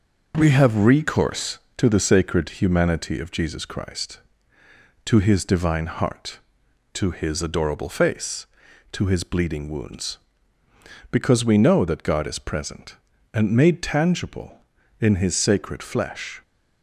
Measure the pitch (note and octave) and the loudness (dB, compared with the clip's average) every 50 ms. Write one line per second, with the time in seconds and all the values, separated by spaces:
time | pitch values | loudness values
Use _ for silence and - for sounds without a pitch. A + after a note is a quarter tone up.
0 | _ _ _ _ _ _ - D#3 D#3 D#3 C3+ C#3 C#3+ B2 G#2+ G#2+ G2+ A#2 C3+ D3+ | _ _ _ _ _ _ 0 2 4 4 6 6 4 4 4 6 6 6 6 6
1 | D#3 - - - D#2 - - - - - - - _ _ _ - - A#2+ G#2 F#2+ | 2 0 0 0 0 0 -2 -6 -10 -10 -10 -14 _ _ _ 0 2 4 4 2
2 | - - A2 F#2+ F2+ - - F2+ D#2 - - - G#2 F#2 F2+ F2 F2 F2 E2+ D#2 | 4 4 4 4 4 2 0 -2 -2 -2 -4 -2 0 2 2 2 2 2 0 -2
3 | - - D#2+ - - E2 - - E2+ D#2 - - - - - - - - - - | -4 -8 -8 -8 -8 -8 -6 -6 -6 -4 -6 -10 -12 -10 -10 -12 -12 -10 -12 -12
4 | - - - - _ _ _ _ _ _ _ _ _ _ - _ _ _ _ _ | -12 -12 -14 -20 _ _ _ _ _ _ _ _ _ _ -20 _ _ _ _ _
5 | _ - B2 A2 F2+ A2 G#2 F2+ - - G2 E2+ F2+ E2+ D#2+ D#2+ D#2+ E2+ - - | _ 2 4 4 4 4 2 2 2 0 0 0 2 0 -2 -2 -4 -6 -4 -6
6 | - - - _ _ - - - _ _ _ _ _ _ _ _ _ _ _ - | -6 -6 -6 _ _ -16 -16 -16 _ _ _ _ _ _ _ _ _ _ _ -4
7 | G#2 F#2 E2+ - - D#2+ D2+ D2+ E2+ D#2+ D#2+ E2+ D#2 D2+ D2 - - C#2+ - - | -4 -4 -4 -4 -6 -6 -4 -4 -6 -4 -2 -2 -2 -2 -2 -6 -8 -10 -2 -2
8 | F3 D#3+ - - - - - - - _ _ _ _ - - _ _ _ - - | -2 -2 -2 -6 -10 -12 -12 -12 -16 _ _ _ _ -20 -20 _ _ _ -6 -4
9 | G#2+ F#2+ F#2+ F2 - _ - F2 F2 D#2+ D#2 D2+ D2 D2+ D2+ C#2+ A1+ G1+ - - | -2 0 0 -2 -2 _ -2 -2 -2 -2 -4 -8 -8 -8 -8 -10 -10 -12 -12 -12
10 | - - - _ _ _ _ _ _ _ _ _ _ _ _ _ _ - - - | -12 -12 -12 _ _ _ _ _ _ _ _ _ _ _ _ _ _ -20 -20 -20
11 | - - - A#2+ - - B2+ A#2 A#2 A#2 G#2+ G#2 G#2+ D3+ G3 E3 G2 E2 D#2 - | -14 -4 -4 -2 2 2 2 2 4 4 4 6 6 6 4 4 2 0 -2 -4
12 | _ - D#2+ D2+ D2+ - - - _ - - D#2 C#2+ - - - - - - _ | _ -2 -2 -2 -2 -6 -10 -10 _ -8 -8 -8 -8 -10 -14 -16 -20 -20 -20 _
13 | _ _ _ _ _ _ - A2 A2 F#2+ A2+ A#2 D3 F3 E3+ E3+ - - - C#3+ | _ _ _ _ _ _ -2 -2 0 2 4 4 4 4 2 0 -6 -4 -2 0
14 | D#3+ F3+ F3 - - - - - - - - _ _ _ _ _ _ _ _ _ | 0 0 0 -2 -6 -10 -12 -16 -16 -16 -20 _ _ _ _ _ _ _ _ _
15 | A#2 G#2+ G#2 F2 G2+ F2+ E2+ - - - G#2 F#2 - - - - - - - A#2+ | 2 2 2 2 0 -2 0 0 2 2 2 0 0 -8 -12 -12 -12 -6 -6 -6
16 | F#2 - - - - - - - _ _ _ _ _ _ _ _ | -6 -6 -8 -12 -14 -14 -14 -18 _ _ _ _ _ _ _ _